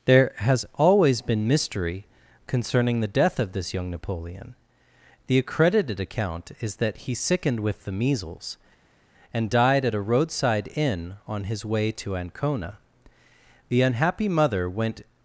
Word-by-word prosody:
There 130 Hz, 0 st, +7 dB
has 130 Hz, -6 st, +2 dB
always 155 Hz, -, +6 dB
been 110 Hz, -3 st, -1 dB
mystery 100 Hz, -, 0 dB, 0.4 s
concerning 120 Hz, -1 st, +1 dB
the 110 Hz, -, 0 dB
death 180 Hz, -, +2 dB
of 105 Hz, -7 st, -2 dB
this 95 Hz, -2 st, -4 dB
young 90 Hz, -1 st, -4 dB
Napoleon. 90 Hz, +6 st, -9 dB, 0.7 s
The 130 Hz, -, +4 dB
accredited 160 Hz, -, +2 dB
account 90 Hz, -3 st, -5 dB
is 110 Hz, -4 st, -5 dB
that 110 Hz, -3 st, -1 dB
he 125 Hz, -, -6 dB
sickened 150 Hz, -1 st, 0 dB
with 105 Hz, -1 st, -4 dB
the 100 Hz, -, -6 dB
measles, 115 Hz, +2 st, -3 dB, 0.8 s
and 115 Hz, -2 st, -1 dB
died 130 Hz, +4 st, +4 dB
at 115 Hz, -3 st, +1 dB
a 105 Hz, -, -1 dB
roadside 120 Hz, -1 st, +1 dB
inn 100 Hz, -, -2 dB
on 105 Hz, -2 st, -6 dB
his 110 Hz, +1 st, -5 dB
way 110 Hz, 0 st, -1 dB
to 100 Hz, -3 st, -6 dB
Ancona. 105 Hz, -, -5 dB, 0.9 s
The 125 Hz, +1 st, +3 dB
unhappy 155 Hz, -, +2 dB
mother 150 Hz, -, +2 dB
went 110 Hz, +4 st, -4 dB
115 Hz, 145 wpm, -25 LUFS, 100-130 Hz, 0.9 s, There